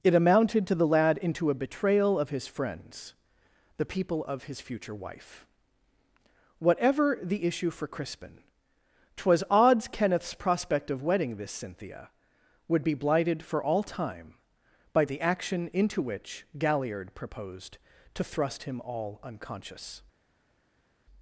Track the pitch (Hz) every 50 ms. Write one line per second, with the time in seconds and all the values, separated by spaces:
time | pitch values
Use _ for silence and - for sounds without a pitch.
0 | - 190 170 170 170 175 180 214 226 214 - 220 190 - 196 160 170 151 156 156
1 | 160 160 156 156 185 175 156 - 175 151 135 123 135 - - - - 196 202 202
2 | 202 202 196 160 147 - 151 127 - - - - 135 113 85 80 90 92 - -
3 | - - _ _ _ _ _ _ _ _ _ _ _ _ _ - 156 - - 190
4 | 180 - 175 156 - - 139 127 - - 135 - - - 127 107 - - 107 104
5 | 92 90 90 - - - - - - _ _ _ _ _ _ _ _ _ _ _
6 | _ _ _ _ _ _ _ _ _ _ _ _ 165 170 170 - 233 262 277 294
7 | 294 294 269 - - 170 202 208 - 170 170 - 185 170 - - 151 - - -
8 | 139 - - _ - 82 82 82 _ _ _ _ _ _ _ _ _ _ _ _
9 | _ _ _ - - 190 175 156 190 - 196 208 233 254 254 220 - - - -
10 | 214 190 180 165 - - - _ - 190 180 170 - - 151 143 - - 143 127
11 | 135 160 185 202 156 123 113 98 104 101 - - - 95 90 - 107 90 95 -
12 | - - _ _ _ _ _ _ _ _ _ _ _ - 165 160 135 165 147 123
13 | 143 147 151 165 165 170 165 156 - - - 151 - 139 165 202 208 - - -
14 | 170 120 90 85 82 80 - _ _ _ _ _ _ _ _ _ _ _ _ 165
15 | 151 123 135 151 165 170 180 - - - 190 175 170 - - 185 208 202 - 196
16 | 143 120 104 95 - - - - - _ - 143 156 151 151 143 131 120 104 98
17 | 92 95 _ - - 110 - 120 104 95 90 92 - - - - _ _ _ _
18 | _ - _ - 180 - - 165 143 135 - - - 143 127 120 - 120 120 117
19 | 110 104 104 - - 131 113 101 - - 113 98 - - 92 - - - - -
20 | - - _ _ _ _ _ _ _ _ _ _ _ _ _ _ _ _ _ _
21 | _ - - -